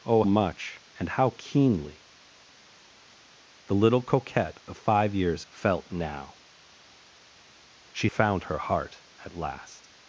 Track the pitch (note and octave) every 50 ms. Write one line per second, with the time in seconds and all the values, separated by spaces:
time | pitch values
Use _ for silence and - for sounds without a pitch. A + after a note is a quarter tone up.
0 | _ A#2 A#2 A2 G#2 G2+ G2 G#2+ G2+ E2+ - - - - - - - - - -
1 | F2+ E2 - - C3 B2 - - - - - C#3+ C#3 C3 G#2+ E2 D2 D2 D2 -
2 | - - - - - - - - - - - - - - - - - - - -
3 | - - - - - - - - - - - - - - G2+ G2+ G#2+ A2+ B2 B2+
4 | B2 - - C3+ - - - B2+ - D#2+ - - - - F#2 - - - G#2+ G#2
5 | G#2+ G#2 G2+ G2 F#2 F2 D#2+ - - - - - - G#2 F#2 D2+ - - F#2+ F2
6 | E2 D2+ D2 C#2 C#2 - - - - - - - - - - - - - - -
7 | - - - - - - - - - - - - - - - - - - - -
8 | - G#2 - - A2 G#2 G2 F2 - - D#2+ D2 - - G2 E2 C2 - - -
9 | - - - - - - - E2+ D#2+ C#2+ C2+ C#2 - - - - - - - -
10 | -